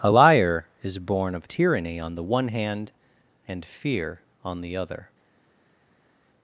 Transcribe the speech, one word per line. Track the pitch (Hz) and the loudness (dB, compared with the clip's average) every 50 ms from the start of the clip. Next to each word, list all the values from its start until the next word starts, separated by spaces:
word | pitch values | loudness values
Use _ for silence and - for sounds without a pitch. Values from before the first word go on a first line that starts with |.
| - | 4
A | |
liar | 104 107 120 139 160 160 127 92 87 85 82 - _ _ _ - | 6 8 8 8 8 8 6 4 2 0 -2 -4 _ _ _ -10
is | 98 92 95 | -8 -8 -8
born | 87 87 101 95 95 92 90 | -4 -2 -2 -2 -2 -2 -4
of | 87 - | -8 -10
tyranny | - - - 170 180 151 101 82 85 85 85 | -8 -2 0 0 2 2 0 -2 -6 -6 -8
on | 80 82 85 | -8 -8 -8
the | 85 85 | -8 -4
one | 92 117 127 131 117 | -2 0 0 0 -2
hand | 110 117 107 104 104 104 107 104 _ _ _ _ _ _ _ _ _ _ _ | -4 -4 -4 -4 -4 -6 -8 -12 _ _ _ _ _ _ _ _ _ _ _
and | - 92 90 82 | -12 -10 -10 -12
fear | - - - - 147 131 95 80 78 82 - _ _ _ _ - | -16 -20 -8 -6 -4 -2 -2 -4 -6 -10 -14 _ _ _ _ -10
on | 92 90 87 | -10 -8 -8
the | 85 85 90 | -8 -8 -6
other. | 95 90 82 - - 98 _ _ _ _ _ _ _ _ _ _ _ _ _ _ _ _ _ _ _ _ _ _ _ _ _ _ _ | -6 -6 -6 -10 -14 -14 _ _ _ _ _ _ _ _ _ _ _ _ _ _ _ _ _ _ _ _ _ _ _ _ _ _ _